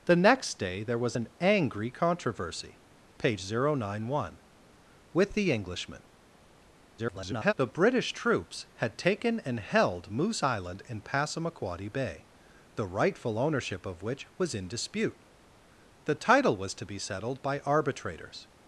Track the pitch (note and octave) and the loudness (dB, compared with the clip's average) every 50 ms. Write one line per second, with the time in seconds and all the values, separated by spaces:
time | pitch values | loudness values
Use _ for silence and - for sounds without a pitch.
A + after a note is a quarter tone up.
0 | - - F3 F3 F3+ G#3+ C4+ C4 - - - - G#2+ F#2 F2+ G2 A2 A#2+ A#2+ A#2 | 6 6 6 8 8 8 6 6 2 -8 -4 -4 -2 -2 -2 -4 -2 -2 0 2
1 | B2 A#2+ - B2+ A2+ - - - E3+ F#3+ G#3+ G3+ D#3+ A2+ G2+ G2+ G#2+ A#2+ - - | 0 0 0 -2 -4 -4 -4 2 4 4 4 4 2 0 0 -2 -4 -4 -2 0
2 | F3 E3+ F3 F3 - B2+ G#2+ - F#2 E2 - - - D2+ - - - - - - | 0 0 0 0 -2 -4 -4 -4 -8 -8 -8 -10 -12 -14 -18 -20 -20 -20 -20 -20
3 | - - - - - C#3 A2 F#2 F#2+ F#2+ A2 A#2 C3+ D3 D3+ C3+ G#2+ G2 G2+ G#2+ | -20 -20 -10 0 0 0 0 0 -4 -2 0 2 2 2 2 0 -2 -2 -4 -4
4 | A2 A#2+ C#3 D3 G#2+ D#2+ - - - - - - - - - - - - - - | -4 -2 -2 -2 -4 -4 -10 -16 -20 -20 -20 -20 -20 -20 -20 -20 -20 -20 -20 -20
5 | - - - D#3+ G3+ G3+ - G#3+ G3+ F3+ C3 G#2+ G2 F2+ F2 - - - D2 B1+ | -20 -2 2 2 2 2 2 0 2 2 2 0 -2 -6 -8 -8 -8 -10 -12 -16
6 | - - - - - - - - - - - - - - - - - - - - | -18 -20 -20 -20 -20 -20 -20 -20 -20 -20 -20 -20 -20 -20 -20 -20 -20 -20 -10 -6
7 | A#2 A#2+ - G2 F#2+ F#2+ - A2 G#2+ G3 G#3+ - C3+ A2+ - D#3 F3+ A#3+ C4+ A#3 | -6 -6 -4 -6 -8 -6 -6 0 2 0 2 2 0 -2 2 4 4 6 6 4
8 | - - - - - A#3 G#3 A2+ E2+ - - - - - - - B2+ A2+ - - | 0 0 -6 -2 0 2 2 2 0 -4 -12 -14 -14 -16 -6 -4 -4 -4 -4 2
9 | - E3+ G#3+ - - A#3 A3+ A3+ - C#3 A#2+ A2 G2 - - A3 G#3 B2 F2+ F2+ | 2 2 2 4 0 -2 -2 -2 -4 -6 -6 -6 -6 0 2 4 4 4 0 -4
10 | - F#2+ G2+ A#2+ E3 A3+ A3 - D#3 C3+ A#2+ G2+ F2+ F2 F2+ F#2+ - - A#2+ G#2 | -8 -6 -2 0 0 0 0 0 0 0 0 -2 -4 -8 -10 -10 -10 -10 -10 -10
11 | - - - C#3 D3 D3 - D#3+ E3 E3+ - - A#2+ F#2+ F2 E2+ G2 G#2+ - C3+ | -6 -2 0 0 0 0 -4 -4 -6 -6 -4 -4 -4 -4 -4 -4 -8 -6 -4 -4
12 | C3 G2+ D2+ D2+ - - - - - - - - - - - - A2 F#2 F2 G2+ | -4 -4 -6 -10 -16 -20 -20 -20 -20 -20 -20 -20 -20 -10 -4 -4 -4 -2 2 2
13 | C#3 F#3+ F#3+ - - B2 G#2+ A2 C3 D#3+ D#3 B2+ - - G#2 F2+ - G#2 F#2 E2+ | 2 2 0 0 -4 -2 0 0 0 2 0 0 -2 -4 -8 -6 -8 -10 -10 -6
14 | F#2+ A2 C3+ - - - - - F#3 D#3 - G2+ F#2 F2 - - - - - G#3 | -6 -6 -6 -6 -10 -18 -4 -4 -2 -2 -2 -6 -6 -6 -6 -6 -6 -6 -4 -2
15 | A3 C#3+ - - - - - - - - - - - - - - - - - - | -2 -2 -4 -8 -20 -20 -20 -20 -20 -20 -20 -20 -20 -20 -20 -20 -20 -20 -20 -8
16 | - - D3 - - - A#3 C#4 C4 - B2 F#2 F#2+ F#2+ - - G2 - G2+ G2 | -2 -2 -2 0 6 6 6 8 6 4 2 2 -2 -6 -6 -8 -10 -10 -8 -8
17 | - - G#2 F#2+ F#2+ A#2+ C#3 B2+ - C3+ C#3+ C#3 - C#3+ C#3+ D#3 D3 C#3 A#2+ - | -6 -6 -6 -6 -4 -6 -6 -4 -4 -4 -4 -2 0 2 2 4 2 2 -4 -4
18 | - G2+ E2 D2+ - - - - - - - - - | -8 -8 -8 -8 -14 -16 -16 -18 -18 -20 -20 -20 -20